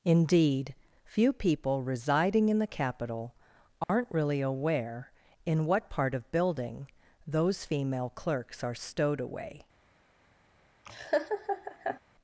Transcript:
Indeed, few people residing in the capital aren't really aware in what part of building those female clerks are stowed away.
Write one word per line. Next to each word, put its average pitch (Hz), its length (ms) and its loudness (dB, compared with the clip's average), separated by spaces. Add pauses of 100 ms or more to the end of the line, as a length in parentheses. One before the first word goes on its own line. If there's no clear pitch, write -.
Indeed, 160 680 4 (300)
few 233 280 2
people 135 520 0
residing 147 680 2
in 214 100 2
the 214 80 0
capital 117 680 -6 (440)
aren't 240 320 0
really 147 300 0
aware 135 720 -2 (340)
in 160 200 2
what 190 240 0
part 135 260 0
of 123 160 -8
building 139 560 -2 (400)
those 160 380 0
female 135 520 -2
clerks - 480 -6
are 120 120 -4
stowed 147 460 -2
away. - 420 -10 (2500)